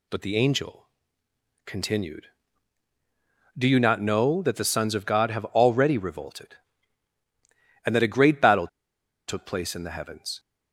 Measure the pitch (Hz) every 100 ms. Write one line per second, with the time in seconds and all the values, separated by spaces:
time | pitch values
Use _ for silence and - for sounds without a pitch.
0 | _ 92 95 104 135 139 - - _ _
1 | _ _ _ _ _ _ - 98 - 107
2 | 87 78 - _ _ _ _ _ _ _
3 | _ _ _ _ _ - 127 131 117 107
4 | 104 107 127 175 160 110 104 110 110 107
5 | 101 107 113 110 104 113 123 117 143 127
6 | 92 76 71 - - - _ _ _ _
7 | _ _ _ _ _ _ _ _ - 113
8 | 113 120 143 143 120 101 87 _ _ _
9 | _ _ - 95 - 95 87 87 85 82
10 | 76 78 - - _ _ _